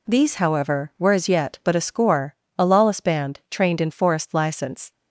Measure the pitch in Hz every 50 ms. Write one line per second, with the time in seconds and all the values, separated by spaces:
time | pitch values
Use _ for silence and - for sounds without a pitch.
0 | _ - 208 262 294 294 - - 185 160 156 147 143 151 147 143 143 147 _ _
1 | 175 196 202 190 170 - 185 165 143 - - _ _ 175 170 170 165 - _ -
2 | 233 220 165 143 135 139 _ _ _ _ _ - 185 180 190 202 220 214 196 -
3 | _ 180 165 151 143 139 139 - _ _ - - 196 180 170 160 160 160 - -
4 | 185 175 160 156 - _ - 160 156 156 156 - 143 131 139 - - - _ _
5 | _ _